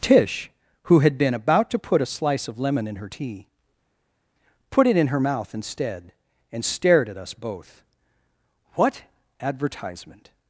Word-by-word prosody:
Tish, - - +4 0.3
who 170 -2 +7
had 145 -2 +4
been 135 -2 +2
about 155 - +2
to 235 - -1
put - - +1
a - - 0
slice 140 +2 -2
of 115 0 -11
lemon 140 -4 -1
in 105 -1 -9
her 100 +1 -12
tea, 105 -6 -10 1.2
put 270 -1 +5
it 235 - +4
in 155 -4 +4
her 140 +1 -1
mouth 135 -2 -2
instead 95 -4 -7 0.4
and 115 0 -8
stared 165 -11 +4
at 100 - -13
us 95 - -10
both. - - -12 0.9
"What - - +1 0.4
advertisement?" 135 -9 -7
135 Hz, 155 wpm, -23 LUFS, 110-150 Hz, 1.2 s, who